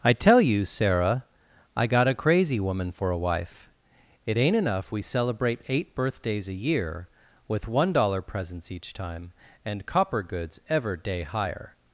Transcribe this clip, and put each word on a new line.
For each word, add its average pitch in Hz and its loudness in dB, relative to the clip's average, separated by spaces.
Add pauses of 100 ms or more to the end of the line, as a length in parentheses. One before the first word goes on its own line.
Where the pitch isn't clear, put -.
"I 123 4
tell 233 6
you, 104 2
Sarah, 98 2 (500)
I 113 2
got 123 4
a 131 0
crazy 160 2
woman 95 -2
for 90 -2
a 87 0
wife! 85 -4 (560)
It 110 -2
ain't 139 2
enough 113 0
we 107 -2
celebrate 120 0
eight 139 -2
birthdays 110 -4
a 95 -6
year 92 -4 (400)
with 110 -2
one 151 2
dollar 104 2
presents 90 -8
each - -10
time 85 -10 (340)
and 104 -6
copper 180 0
goods 85 -6 (120)
ever 120 0
day 87 -6
higher. - -6 (180)